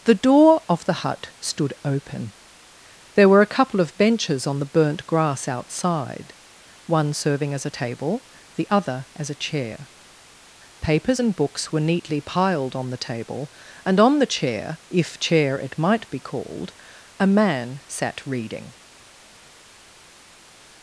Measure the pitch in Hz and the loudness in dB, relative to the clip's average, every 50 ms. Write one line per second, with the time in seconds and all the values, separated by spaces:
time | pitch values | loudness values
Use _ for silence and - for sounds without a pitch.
0 | _ 226 233 - - 262 269 294 311 320 320 311 - - 175 160 - - 170 - | _ 4 2 4 4 6 8 8 8 8 6 4 2 -2 -2 0 0 -4 -4 -2
1 | - 143 120 - - - - - - - - - 151 131 - - - 147 139 143 | -4 -6 -6 -6 -12 -18 -16 -12 -10 -10 -4 -2 -4 -4 -4 -6 -4 -2 -2 -2
2 | - - 139 127 123 107 - - - - - - - - - - - - - - | -4 -8 -10 -10 -10 -10 -12 -18 -20 -20 -20 -20 -20 -20 -20 -20 -20 -20 -20 -20
3 | - - - 208 202 190 196 202 208 - - - 262 - - 190 175 143 - - | -20 -2 4 6 6 8 8 6 6 4 4 0 0 2 2 0 0 0 2 2
4 | 202 220 233 220 - - 151 127 - 151 139 143 143 139 - 165 156 147 147 175 | 2 2 2 0 0 -2 -2 -2 -2 -4 -2 -4 -4 0 2 2 4 4 0 -4
5 | - - 165 160 160 151 135 - - 147 127 123 - - - - - 180 170 156 | -4 -2 0 2 2 0 0 -4 -4 -6 -6 -6 -8 -10 -10 -4 -2 -2 -2 -2
6 | 123 117 - - - - - - - - - - - - - - - - 165 156 | -4 -8 -10 -12 -14 -16 -20 -20 -20 -20 -20 -20 -20 -20 -20 -18 -4 0 0 2
7 | 151 147 143 - - 156 143 135 151 143 143 139 - 147 - - 139 120 127 - | 2 0 -2 -2 -2 -2 -2 -2 -2 -4 -6 -6 -6 -8 -6 -6 -6 -6 -6 -6
8 | 131 151 208 262 - - - - - - - - 165 - 208 202 185 - 127 127 | -4 -4 -4 -4 -8 -16 -20 -20 -20 -12 -6 -6 -2 2 0 0 0 -2 -8 -8
9 | 135 - - - 151 135 147 - - - - 151 123 110 - - 143 - - - | -10 -14 -12 -10 -10 -10 -8 -10 -8 -6 -4 -6 -6 -6 -10 -14 -18 -20 -20 -20
10 | - - - - - - - - - - - - - - - - - - 156 160 | -20 -20 -20 -20 -20 -20 -20 -20 -20 -20 -20 -20 -20 -20 -14 -6 0 0 0 2
11 | - - 262 247 240 226 180 - 147 135 - - - - - 156 151 160 170 175 | 2 0 0 2 0 -2 0 0 -2 -2 -2 -8 -8 -4 -2 -2 0 0 0 -2
12 | - - 156 147 - - - 175 185 190 180 147 135 127 120 135 127 127 127 - | -2 -4 -6 -6 -6 -4 -2 0 0 0 0 -2 -4 -4 -6 -8 -8 -8 -8 -10
13 | - - 120 117 110 - 117 117 143 - - - - - - - - 190 190 185 | -8 -8 -8 -8 -8 -8 -8 -10 -10 -10 -14 -20 -20 -20 -20 -8 -2 0 4 6
14 | 214 254 294 294 262 - - - - 131 113 98 - - 160 - - - - 180 | 6 4 4 2 0 0 -2 -4 -2 -2 -2 -4 -6 -8 -10 -12 -12 -2 0 0
15 | 156 - - - - - 170 160 147 135 135 - - 135 - - 156 180 226 233 | 0 0 -6 -8 -2 2 2 2 2 2 -2 -4 -6 -8 -4 -2 0 0 0 0
16 | - - - 131 - - - 123 - - 78 - - - - - - - - - | -2 -8 -10 -10 -8 -8 -8 -8 -8 -8 -10 -10 -10 -12 -14 -20 -20 -20 -20 -20
17 | - - - - 202 190 196 208 214 196 151 127 120 120 135 139 - - - - | -20 -20 -2 2 2 4 4 4 4 2 0 -2 -4 -8 -10 -14 -14 -14 -6 -4
18 | 139 117 - - - 143 131 123 110 107 101 - 53 - - - - - - - | -4 -4 -6 -8 -8 -6 -6 -6 -6 -8 -10 -12 -14 -16 -20 -20 -20 -20 -20 -20
19 | - - - - - - - - - - - - - - - - - - - - | -20 -20 -20 -20 -20 -20 -20 -20 -20 -20 -20 -20 -20 -20 -20 -20 -20 -20 -20 -20
20 | - - - - - - - - - - - - - - - - | -20 -20 -20 -20 -20 -20 -20 -20 -20 -20 -20 -20 -20 -20 -20 -20